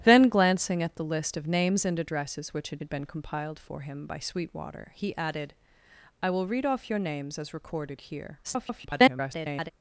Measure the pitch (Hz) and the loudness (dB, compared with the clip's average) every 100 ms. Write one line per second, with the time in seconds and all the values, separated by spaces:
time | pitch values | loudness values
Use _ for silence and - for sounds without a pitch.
0 | - 247 262 208 185 185 - 175 165 - | 10 10 10 6 4 4 0 -2 -2 -4
1 | 156 156 156 165 151 175 180 196 190 165 | -4 -2 -2 -6 0 2 2 2 0 -2
2 | 160 151 143 - 147 151 - 147 147 143 | -2 -4 -6 -10 -8 -8 -8 -10 -8 -8
3 | 143 160 - 151 151 156 - 147 143 143 | -6 -10 -8 -6 -6 -10 -12 -12 -10 -10
4 | 151 143 - 180 170 - - - - - | -10 -10 -6 -6 -6 -8 -10 -12 -16 -8
5 | 185 - 160 151 143 - _ _ _ - | -6 -4 -6 -6 -10 -14 _ _ _ -20
6 | - _ 185 185 185 247 277 262 - 208 | -20 _ -2 0 0 0 0 -2 -2 -2
7 | 180 143 139 151 151 160 - 160 143 139 | -2 -4 -6 -8 -10 -10 -8 -6 -6 -10
8 | - 143 - - - 254 - 220 - 143 | -10 -10 -10 -14 -6 -6 -6 -10 -8 6
9 | 247 127 135 165 156 143 165 _ | 6 6 -4 -4 -4 -4 -6 _